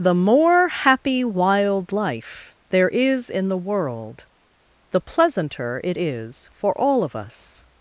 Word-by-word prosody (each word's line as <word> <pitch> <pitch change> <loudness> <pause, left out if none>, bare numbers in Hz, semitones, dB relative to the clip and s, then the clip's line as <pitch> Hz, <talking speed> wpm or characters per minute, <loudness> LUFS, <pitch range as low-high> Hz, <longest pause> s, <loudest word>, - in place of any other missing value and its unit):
The 180 0 +3
more 310 - +5
happy 265 -4 +2
wild 195 -2 +1
life 195 - -6
there 185 -1 +3
is 255 0 0
in 190 0 -3
the 190 - -2
world, 155 - -6 0.6
the 185 - +1
pleasanter 165 - -1
it 180 0 -3
is 125 -8 -6
for 205 - -3
all 265 -2 +2
of 140 -9 -6
us. 110 - -11
190 Hz, 140 wpm, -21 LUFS, 155-250 Hz, 0.6 s, more